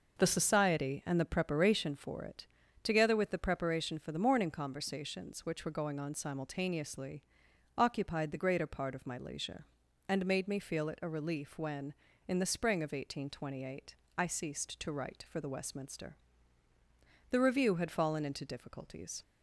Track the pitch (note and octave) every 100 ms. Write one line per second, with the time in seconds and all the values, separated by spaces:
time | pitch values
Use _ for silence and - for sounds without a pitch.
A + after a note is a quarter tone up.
0 | _ - F#3 - - G#3 G3 D#3 C3+ C#3
1 | - F3 E3 - D#3+ D3 G3 G#3 E3 C#3+
2 | - - - - - _ _ - - G#3+
3 | A3 A3 G3+ F3+ - F3 E3+ E3 - D#3
4 | - D#3 A#3 C4+ F3 D3+ C#3+ C3+ - C#3
5 | C#3 - - - - E3 E3 D3+ D3+ C#3+
6 | C#3+ D3 D3+ C3+ C3+ - F#3 E3+ C#3+ -
7 | C3+ D3+ _ _ _ _ _ - A#3+ -
8 | F#3+ E3 D3+ D3+ F#3+ F3 D#3 - C3+ C3
9 | - B2 C3 C#3+ - F2 - _ _ _
10 | - G3 F#3 F#3+ F#3+ G3+ - D#3+ D3+ -
11 | E3+ D#3+ D#3 D#3 C#3+ - D#3 C#3+ C#3 -
12 | _ _ - F3+ F#3+ - A#3 F#3 D3+ C#3
13 | - - C#3 - C#3+ C3+ C3 C3+ - -
14 | _ - F3 - E3 - - - - C#3+
15 | B2+ - - E3 C#3+ C3 - C#3 C3+ -
16 | C2+ - _ _ _ _ _ _ _ _
17 | _ _ - B3 C4 B3+ B3 F3 E3+ -
18 | D#3 D#3 D3 C#3 C#3+ B2 - - C#3+ -
19 | E3 - - _